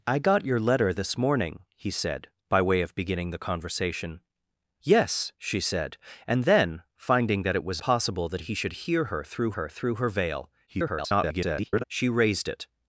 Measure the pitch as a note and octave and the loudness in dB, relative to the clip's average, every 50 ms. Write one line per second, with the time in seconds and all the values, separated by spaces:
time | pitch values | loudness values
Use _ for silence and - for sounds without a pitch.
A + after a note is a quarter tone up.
0 | _ A#2+ B2+ D3 C#3 F#3+ G3 G#3 - C3+ B2 A#2 A2 A#2+ B2+ C3 A2+ F#2 F2 G2 | _ 0 0 2 4 2 2 2 2 0 0 2 4 2 4 4 4 2 2 0
1 | F#2+ - - A2+ B2 C#3 D3 B2+ F#2 D#2+ - - - _ _ _ - G2+ F2 - | -2 -2 0 0 2 2 2 2 0 -2 -4 -12 -20 _ _ _ -6 -4 -4 -2
2 | - E2+ C#2+ C2+ - _ _ _ _ _ G2+ F#2+ F#2 F#2 F#2+ F2+ F2 E2 _ - | -2 -2 -4 -6 -10 _ _ _ _ _ 4 4 4 4 4 2 2 0 _ -6
3 | F#2 F2 F#2 F2 F2 F2 E2 E2+ - - F2+ E2+ D#2 E2 - - F#2 F2 E2 - | -4 -2 -2 -2 -2 -4 -6 -6 -4 -4 -4 -4 -4 -4 -4 -2 -2 -2 -4 -6
4 | - E2+ D#2+ E2 _ _ _ _ _ _ _ _ _ _ _ _ - C#3+ G3 A#3 | -8 -8 -10 -12 _ _ _ _ _ _ _ _ _ _ _ _ 2 4 4 4
5 | - - - - - - _ _ - - - G2 F2 - G2+ E2+ D2+ C#2 - _ | 4 0 -2 -4 -4 -6 _ _ -8 -4 -4 -2 -2 0 -2 -2 -4 -4 -8 _
6 | - - - - - - A#2+ B2+ A#2+ D#3+ G#3 G3 A2 F2 D#2+ E2 _ _ _ _ | -20 -20 -20 -16 -4 0 0 2 4 4 4 4 4 2 -2 -8 _ _ _ _
7 | - - B2+ B2 A#2+ A2 G#2 G2 F#2 F#2+ F2+ F#2+ - F2+ F2+ D#2+ - - B2 A#2 | 0 2 2 2 4 2 0 0 2 0 0 0 -2 -2 -6 -4 0 0 2 2
8 | - - G2 F2+ E2+ D#2+ F2+ F2 E2 - G#2+ - - F#2+ - - - - E3 E3 | 2 -2 -2 -2 -4 -2 -4 -6 -6 -6 -6 -4 -4 -6 -8 -8 -4 -2 -2 -2
9 | D3+ - F2+ D2+ C#2+ - - - A#2 A2+ G#2 G2+ D#2+ D2 - - - B2 A#2 G#2+ | -2 -2 -4 -6 -6 -8 -4 -2 -2 -2 -2 -4 -8 -8 -6 -4 -2 -2 -2 0
10 | B2 A#2 F#2 G2+ F2+ E2 D2+ C2+ B1 _ _ _ _ _ - F#2+ A#2+ - F2+ D2 | -2 0 0 0 0 0 -2 -6 -8 _ _ _ _ _ -4 -2 -2 -2 -2 -4
11 | D2 - G2+ G2+ - D#2 D2+ F2+ F2 F2 D2+ C#2+ G#2 - - - - _ - - | -2 2 2 2 2 2 0 0 0 0 0 -2 -2 0 0 -2 -2 _ -4 0
12 | B2+ B2 A#2 A#2+ A2+ A2 G2 F2 - - - - - _ _ _ _ | 0 2 4 4 4 4 4 0 -2 -4 -6 -8 -12 _ _ _ _